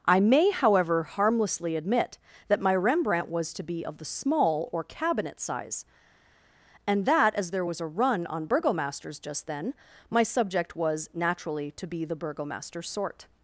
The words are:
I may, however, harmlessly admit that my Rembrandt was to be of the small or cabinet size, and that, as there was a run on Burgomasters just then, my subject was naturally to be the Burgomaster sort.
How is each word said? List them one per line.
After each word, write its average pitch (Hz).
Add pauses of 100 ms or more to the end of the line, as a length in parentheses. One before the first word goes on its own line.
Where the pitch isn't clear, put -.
I 180
may, 269
however, 180
harmlessly 202
admit 180 (300)
that -
my 190
Rembrandt 208
was 165
to 185
be 165
of 151
the 156
small 196
or 165
cabinet 233
size, - (1000)
and 202
that, 254
as 180
there 185
was 175
a 165
run 180
on 156
Burgomasters 160
just -
then, 156 (360)
my 226
subject 190
was 156
naturally 170
to -
be 165
the 156
Burgomaster 147
sort. - (180)